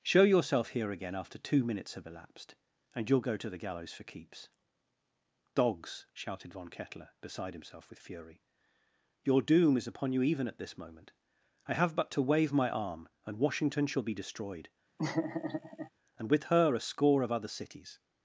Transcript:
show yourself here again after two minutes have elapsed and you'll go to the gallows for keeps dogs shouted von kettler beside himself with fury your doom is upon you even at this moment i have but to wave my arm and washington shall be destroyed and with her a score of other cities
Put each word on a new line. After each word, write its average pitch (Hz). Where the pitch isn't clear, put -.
show 185
yourself 170
here 110
again 92
after 98
two 139
minutes 107
have -
elapsed -
and 117
you'll 131
go 113
to 104
the 90
gallows 87
for -
keeps -
dogs 110
shouted 95
von 90
kettler 85
beside 92
himself 82
with -
fury 82
your 135
doom 156
is 117
upon 131
you 127
even 135
at -
this -
moment 82
i -
have 160
but -
to 143
wave 147
my 127
arm 90
and 107
washington 143
shall 135
be 107
destroyed 98
and 110
with 147
her 165
a 107
score 143
of 110
other 107
cities -